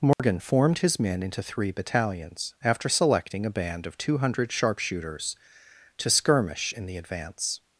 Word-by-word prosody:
Morgan 130 -9 +4
formed 145 - +3
his 180 -3 +3
men 95 -5 -1
into 95 +1 -5
three 100 -4 -4
battalions, 95 -3 -3
after - - +1
selecting 100 +3 +3
a 110 - -2
band 85 -4 -5
of 85 - -10
two 150 -1 0
hundred 125 -3 -1
sharpshooters 85 -7 -2 0.6
to - - -3
skirmish - - +4
in - - -10
the 90 -1 -9
advance. 85 -1 -5
95 Hz, 155 wpm, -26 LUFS, 90-125 Hz, 0.6 s, Morgan